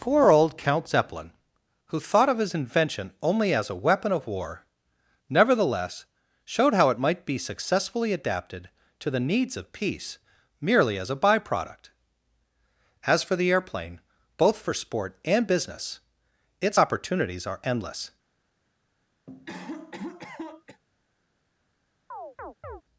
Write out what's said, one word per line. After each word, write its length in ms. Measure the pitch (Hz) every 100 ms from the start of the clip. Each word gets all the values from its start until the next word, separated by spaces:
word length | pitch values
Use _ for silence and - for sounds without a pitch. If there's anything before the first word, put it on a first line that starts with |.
Poor 300 | - 294 247
old 260 | 156 160 -
Count 300 | - 147 -
Zeppelin, 440 | 135 - 85 80 _ _ _ _ _ _
who 100 | 160
thought 280 | - 208 269
of 120 | 226
his 160 | 202
invention 580 | 165 127 170 156 - 92 _
only 320 | 151 220 208
as 160 | 127 -
a 140 | 92
weapon 280 | 123 190 208
of 140 | 175
war, 400 | - 98 82 80 _ _ _ _ _ _ _
nevertheless 760 | 139 226 240 165 101 90 - - _ _ _
showed 300 | - - 277
how 160 | 208 143
it 80 | 120
might 260 | 139 180
be 140 | - 131
successfully 720 | - - - 190 - 240 226
adapted 600 | 185 120 92 - 90 90 _ _ _
to 140 | 151
the 80 | 127
needs 360 | 127 220 247
of 160 | - -
peace 460 | - 196 87 - - _ _ _ _
merely 380 | 156 240 127 98
as 140 | 95
a 40 |
byproduct. 760 | 135 202 214 - 98 78 - - _ _ _ _ _ _ _ _ _ _ _
As 160 | - 165
for 140 | -
the 160 | 180 180
airplane 500 | 185 180 92 85 87 _ _ _ -
both 200 | 170 -
for 160 | -
sport 460 | - - 113 95 _
and 220 | - 214
business 540 | 226 110 - - - - _ _ _ _ _ _
its 180 | 196 202
opportunities 680 | 165 104 - 180 107 90
are 160 | 101 98
endless. 480 | 135 123 92 - - _ _ _ _ _ _ _ _ _ _ _ - - - - - 320 - - 262 359 - - 320 311 - - _ _ _ _ _ _ _ _ _ _ _ _ _ 960 640 508 370 - 587 403 _